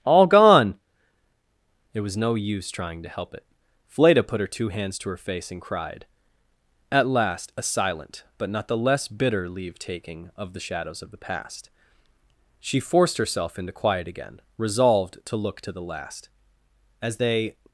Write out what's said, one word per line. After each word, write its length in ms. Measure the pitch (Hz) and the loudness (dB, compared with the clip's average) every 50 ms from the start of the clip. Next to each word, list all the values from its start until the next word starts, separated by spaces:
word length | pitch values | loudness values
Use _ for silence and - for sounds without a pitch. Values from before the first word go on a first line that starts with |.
| _ | _
All 220 | 131 156 185 190 | 6 6 6 8
gone! 500 | 170 202 208 220 214 196 151 120 98 - _ _ _ _ _ _ _ _ _ _ _ _ _ _ _ _ _ _ _ _ _ _ _ _ | 8 10 10 10 10 10 8 6 4 -2 _ _ _ _ _ _ _ _ _ _ _ _ _ _ _ _ _ _ _ _ _ _ _ _
It 60 | 110 | -6
was 180 | 104 101 95 | -6 -4 -4
no 160 | 107 113 117 117 | -2 0 0 0
use 380 | 110 101 104 104 98 90 - | 0 -2 -2 -4 -4 -6 -8
trying 320 | - - 90 85 82 85 82 | -8 -8 -8 -8 -8 -10 -12
to 60 | 80 | -12
help 260 | - - - _ - | -10 -10 -10 _ -12
it; 80 | - _ _ _ _ _ _ _ _ _ | -18 _ _ _ _ _ _ _ _ _
Fleda 360 | _ - - 151 165 165 127 - | _ 2 6 6 6 6 6 2
put 160 | - - 107 | 0 -4 -4
her 80 | 101 | -4
two 220 | - - - 117 110 | -6 -4 -6 -6 -6
hands 280 | 90 104 101 98 98 | -4 -6 -6 -6 -8
to 120 | - - 104 | -8 -8 -8
her 80 | 92 | -10
face 340 | - - - 92 87 - - | -8 -8 -8 -8 -8 -8 -10
and 100 | 90 87 | -14 -14
cried 440 | - - 101 87 80 78 - - - _ _ _ _ _ _ _ _ _ _ _ _ _ _ _ _ _ 139 | -10 -8 -8 -6 -6 -8 -12 -16 -20 _ _ _ _ _ _ _ _ _ _ _ _ _ _ _ _ _ 2
at 140 | 139 123 | 2 2
last 460 | 127 135 120 110 95 87 80 - - _ | 4 2 2 2 0 -2 -6 -10 -12 _
a 80 | - - | -8 -6
silent 600 | - - 113 98 95 87 82 71 - - - - _ _ _ | -4 -2 0 -2 -2 -2 -4 -10 -16 -18 -20 -20 _ _ _
but 100 | 107 95 | -6 -4
not 180 | 104 107 104 | -4 -6 -4
the 80 | - 120 | -2 -2
less 320 | 113 117 131 139 139 - | 0 2 2 0 0 -2
bitter 400 | - 107 101 135 127 110 98 90 | -10 -4 -2 0 0 0 -2 -4
leave 300 | 87 90 95 92 90 82 | -6 -8 -10 -10 -10 -12
taking 540 | - - - 90 85 - - 82 80 85 90 _ | -12 -10 -10 -10 -10 -10 -12 -14 -14 -16 -18 _
of 180 | - 104 92 92 | -12 -12 -12 -10
the 60 | 92 | -12
shadows 440 | - - 92 85 82 80 82 - - | -10 -6 -6 -6 -6 -8 -10 -12 -14
of 80 | 76 | -16
the 100 | - - | -18 -18
past. 480 | - - 95 78 - - - - - _ _ _ _ _ _ _ _ _ _ _ _ _ _ _ _ _ _ _ | -10 -8 -8 -8 -8 -12 -16 -18 -18 _ _ _ _ _ _ _ _ _ _ _ _ _ _ _ _ _ _ _
She 200 | - - - 131 | -8 -4 -4 -4
forced 380 | - - - 175 180 165 - | -2 2 4 4 4 4 2
herself 420 | - 110 - - 101 85 85 - - | -4 -4 -2 -2 -4 -6 -6 -8 -10
into 120 | 92 90 | -10 -10
quiet 360 | - - - 107 98 90 87 | -10 -2 0 0 0 0 -4
again, 320 | 87 - - 60 50 57 - _ _ _ | -8 -12 -12 -14 -14 -18 -20 _ _ _
resolved 600 | - 113 107 101 120 127 123 110 101 92 87 - - _ | -6 -4 -4 0 4 4 4 4 4 0 -2 -10 -18 _
to 100 | - - | -8 -6
look 260 | 110 104 104 - - | -4 -4 -6 -8 -8
to 100 | - 104 | -12 -12
the 120 | 90 90 87 | -10 -10 -10
last. 460 | 85 80 76 71 - - - - _ _ _ _ _ _ _ _ _ _ _ _ _ _ _ | -10 -10 -10 -10 -12 -16 -18 -20 _ _ _ _ _ _ _ _ _ _ _ _ _ _ _
As 180 | 120 120 110 | -8 -8 -2
they 400 | - 123 117 117 110 110 104 - _ _ _ | -2 0 0 2 0 -2 -4 -8 _ _ _